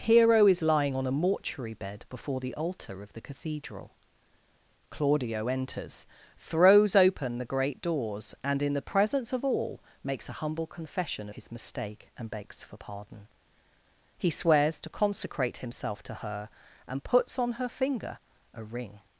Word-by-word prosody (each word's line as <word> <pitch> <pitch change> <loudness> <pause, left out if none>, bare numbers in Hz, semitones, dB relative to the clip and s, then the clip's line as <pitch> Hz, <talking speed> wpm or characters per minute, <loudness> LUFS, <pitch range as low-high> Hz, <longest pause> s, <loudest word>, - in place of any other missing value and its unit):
Hero 230 -2 +7
is 185 -3 +4
lying 150 -3 +2
on 130 0 -2
a 130 - -1
mortuary 140 - -2
bed 100 0 -10
before 130 +1 -5
the 130 -1 -6
altar 155 - -6
of 105 - -18
the 115 - -11
cathedral; 150 +2 -9 1.0
Claudio 125 -7 0
enters, 130 +1 0 0.3
throws 195 +5 +6
open 180 -11 +4
the 125 - -5
great 135 +2 -2
doors, 110 -11 -1
and, 140 +1 0
in 145 0 0
the 140 - -1
presence 215 - +1
of 255 0 -2
all, 275 - -1 0.2
makes 135 -1 -2
a - - -10
humble 155 +1 -3
confession 160 - -6
his 105 - -8
mistake 105 -2 0
and 115 -2 -9
begs 105 -2 -4
for - - -15
pardon. 105 0 -13 0.9
He 175 - +1
swears 155 -1 +5
to - - -9
consecrate 195 - -1
himself 120 -4 -2
to - - -8
her, 105 0 -7 0.4
and 135 +2 -6
puts 250 +1 +3
on 240 -1 -1
her 250 - -1
finger 260 -1 -3 0.4
a 115 - -10
ring. 110 -2 -9
140 Hz, 155 wpm, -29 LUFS, 115-185 Hz, 1.0 s, Hero